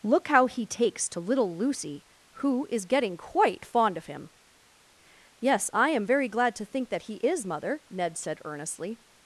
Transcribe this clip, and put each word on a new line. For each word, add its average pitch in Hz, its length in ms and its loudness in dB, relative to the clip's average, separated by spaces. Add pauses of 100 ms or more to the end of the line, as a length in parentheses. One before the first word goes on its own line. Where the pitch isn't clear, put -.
Look 254 240 4
how 262 200 6
he 233 180 -4
takes - 440 0
to - 100 -8
little 196 360 0
Lucy, 170 500 -4 (300)
who 269 340 0
is 214 160 -2
getting 214 320 0
quite - 480 0
fond 220 320 2
of 156 100 -10
him." 139 240 -14 (1080)
"Yes, 262 340 2
I 240 160 4
am 240 160 2
very 262 220 2
glad 233 300 0
to 214 80 -8
think 262 240 -4
that 175 140 -4
he 214 120 -10
is, 269 300 0
mother," 185 440 -4
Ned 175 280 -4
said 156 280 -6
earnestly. 160 540 -8 (260)